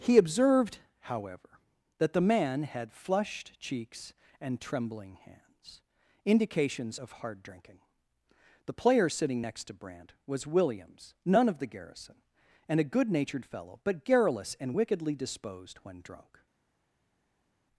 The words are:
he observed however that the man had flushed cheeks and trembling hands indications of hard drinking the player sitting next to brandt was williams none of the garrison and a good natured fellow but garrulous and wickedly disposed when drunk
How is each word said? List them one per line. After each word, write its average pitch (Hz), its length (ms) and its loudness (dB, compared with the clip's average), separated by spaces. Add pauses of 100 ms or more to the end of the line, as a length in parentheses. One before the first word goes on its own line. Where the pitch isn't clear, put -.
he 240 160 6
observed 233 600 4 (220)
however 101 580 -10 (400)
that 160 140 0
the 180 140 4
man 156 360 2
had 120 280 -8
flushed - 680 -4
cheeks - 560 -10 (240)
and 127 200 -6
trembling 110 540 -6
hands - 720 -20 (420)
indications 160 760 0
of 127 140 -14
hard 104 320 -10
drinking 90 360 -20 (880)
the 139 80 -8
player 233 360 4
sitting 131 320 -2
next 113 260 -8
to 117 80 -16
brandt 90 400 -18 (140)
was 135 180 -6
williams 143 680 -2 (100)
none 220 240 6
of 170 80 -2
the 139 100 -6
garrison - 500 -18 (520)
and 156 100 2
a 151 120 0
good 247 200 2
natured 143 320 -2
fellow 92 420 -14
but 190 200 -2
garrulous 185 560 2
and 131 160 -4
wickedly 165 400 0
disposed 98 720 -10
when 92 160 -14
drunk - 400 -20 (1400)